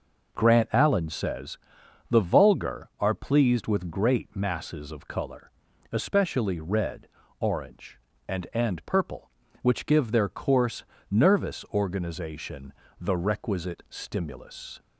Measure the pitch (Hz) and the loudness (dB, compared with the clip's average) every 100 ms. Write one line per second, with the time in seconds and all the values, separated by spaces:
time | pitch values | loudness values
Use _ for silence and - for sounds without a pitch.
0 | _ _ _ - 113 117 113 113 151 104 | _ _ _ 2 6 6 4 2 4 2
1 | 80 - 87 64 67 - _ - - _ | -2 -4 -4 -4 -10 -16 _ -20 -20 _
2 | _ 117 87 120 208 160 78 60 - _ | _ 2 6 6 6 4 -2 -6 -14 _
3 | 104 104 - 143 127 123 - 101 87 95 | -2 -2 0 2 4 2 0 -2 -2 0
4 | 110 131 - 98 98 82 - 80 73 76 | 2 0 -2 -4 -4 -4 -8 -10 -10 -12
5 | - - 69 65 - _ _ _ _ 113 | -6 -6 -6 -10 -20 _ _ _ _ -6
6 | - 202 190 135 101 90 80 107 71 110 | 0 0 0 0 -2 -4 -2 0 0 -6
7 | - _ _ _ 110 85 67 - - - | -18 _ _ _ -2 -2 -6 -16 -20 -20
8 | _ _ - 95 - 117 117 87 - 190 | _ _ -6 -6 -4 -2 -2 -4 -2 -2
9 | - - _ _ _ _ 123 120 - 151 | -2 -10 _ _ _ _ 0 0 2 2
10 | 117 113 101 - - 131 120 - - _ | 4 0 0 -2 0 2 2 -4 -18 _
11 | _ 101 160 202 90 - - 104 98 92 | _ 4 4 4 0 -8 -4 -2 0 -2
12 | 85 82 80 76 - 71 69 - - _ | -4 -6 -8 -8 -10 -10 -12 -18 -20 _
13 | 92 90 90 101 - 95 85 80 _ - | -2 0 0 -2 -2 -4 -4 -8 _ -16
14 | - 101 80 64 - - - - _ | -6 -6 -4 -8 -14 -16 -16 -18 _